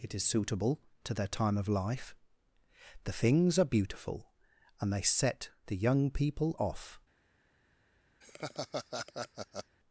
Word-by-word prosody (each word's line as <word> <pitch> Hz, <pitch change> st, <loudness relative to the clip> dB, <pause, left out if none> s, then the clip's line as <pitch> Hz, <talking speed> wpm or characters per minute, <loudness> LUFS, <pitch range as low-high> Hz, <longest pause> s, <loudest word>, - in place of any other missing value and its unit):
It 115 Hz, -4 st, -9 dB
is 100 Hz, -, 0 dB
suitable 110 Hz, +5 st, +1 dB, 0.2 s
to -, -, -3 dB
their 100 Hz, -4 st, -2 dB
time 105 Hz, 0 st, +1 dB
of 100 Hz, 0 st, -3 dB
life. 105 Hz, +5 st, -2 dB, 0.9 s
The -, -, -4 dB
things 170 Hz, +10 st, +5 dB
are 185 Hz, -, +7 dB
beautiful, 110 Hz, -8 st, -2 dB, 0.5 s
and 100 Hz, -, -1 dB
they 100 Hz, -1 st, -1 dB
set -, -, +3 dB, 0.2 s
the 100 Hz, -, -4 dB
young 130 Hz, +7 st, +3 dB
people 150 Hz, +3 st, -1 dB
off. 100 Hz, -6 st, -5 dB
110 Hz, 115 wpm, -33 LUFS, 100-140 Hz, 0.9 s, are